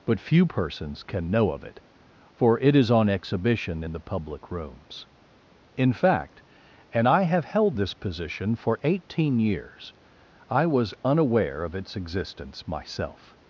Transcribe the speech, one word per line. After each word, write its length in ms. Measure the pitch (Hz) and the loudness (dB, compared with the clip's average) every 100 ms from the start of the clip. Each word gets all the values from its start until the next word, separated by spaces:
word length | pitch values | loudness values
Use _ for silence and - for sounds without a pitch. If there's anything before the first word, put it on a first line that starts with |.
But 140 | - 110 | 0 -2
few 260 | - 160 | 4 4
persons 600 | 180 - 80 - 76 73 | 4 0 -4 -6 -10 -10
can 260 | - 95 85 | -8 -6 0
know 220 | 110 101 | 2 2
of 120 | 71 | 0
it, 160 | - - _ _ - - - | -12 -18 _ _ -20 -20 -20
for 240 | _ 120 117 | _ 2 4
it 140 | 135 | 6
is 160 | 143 117 | 4 6
on 200 | 117 107 | 4 4
exhibition 720 | 98 - 95 104 117 - 82 | 0 -2 -2 0 0 -2 -6
in 100 | 80 | -6
the 80 | 80 | -10
public 500 | - 95 76 73 - | -6 -8 -6 -12 -10
rooms. 560 | 90 73 62 _ - - _ _ _ _ _ _ | -10 -10 -14 _ -20 -20 _ _ _ _ _ _
In 180 | - 131 | 0 0
fact, 500 | 113 185 110 73 - _ - - - _ | 2 2 2 -4 -20 _ -20 -20 -20 _
and 160 | 117 117 | 2 4
I 140 | 170 | 4
have 220 | 180 175 | 2 0
held 340 | - 208 208 113 | 0 0 0 0
this 180 | 95 | -4
position 640 | - 104 80 80 - 98 113 | -4 -8 -6 -8 -6 -4 -2
for 220 | - 113 | -2 0
eighteen 560 | 143 185 _ - 156 120 | 0 -2 _ -2 0 2
years, 540 | 110 90 - - - _ _ _ _ _ - | 2 0 -6 -20 -20 _ _ _ _ _ -4
I 180 | 123 170 | 0 2
was 280 | 135 107 - | 2 0 -2
unaware 600 | 131 156 143 113 78 69 | 0 2 4 2 0 -2
of 100 | 85 | -6
its 220 | 90 95 101 | -6 -8 -10
existence 720 | 85 90 82 - 69 - - | -6 -6 -6 -10 -16 -14 -8
myself. 680 | 76 - - 78 - - - | -8 -8 -8 -8 -10 -20 -20